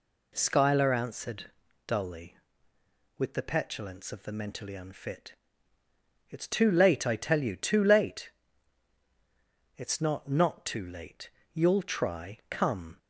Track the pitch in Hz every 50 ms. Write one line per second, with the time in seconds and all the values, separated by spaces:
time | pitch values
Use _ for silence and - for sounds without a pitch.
0 | _ _ _ _ _ _ _ - - - - 151 139 143 143 139 139 135 127 120
1 | 120 123 110 - - 123 110 98 - - _ _ _ _ _ _ _ - 117 107
2 | 98 90 85 82 85 82 _ _ _ _ _ _ _ _ _ _ _ _ _ _
3 | _ _ _ - 135 - - 139 - - - 160 - - - - 107 95 92 95
4 | - - - 104 - - 107 107 107 104 98 - 101 101 98 95 90 95 95 -
5 | - 110 95 - _ - - _ _ _ _ _ _ _ _ _ _ _ _ _
6 | _ _ _ _ _ _ - - - - - - 226 220 180 170 190 196 143 -
7 | - 127 117 - - - 160 151 139 113 92 - - - - 214 202 202 208 214
8 | 175 - - - - - _ _ _ _ _ _ _ _ _ _ _ _ _ _
9 | _ _ _ _ _ _ _ _ _ _ _ _ _ _ _ - 127 - - -
10 | 156 156 151 - - 143 139 151 175 156 - - _ - - 117 92 87 87 87
11 | 82 - - _ - - _ _ _ _ _ 160 165 175 190 202 180 - - -
12 | - 98 87 82 85 92 107 - _ _ - - 202 151 110 95 85 80 80 _
13 | _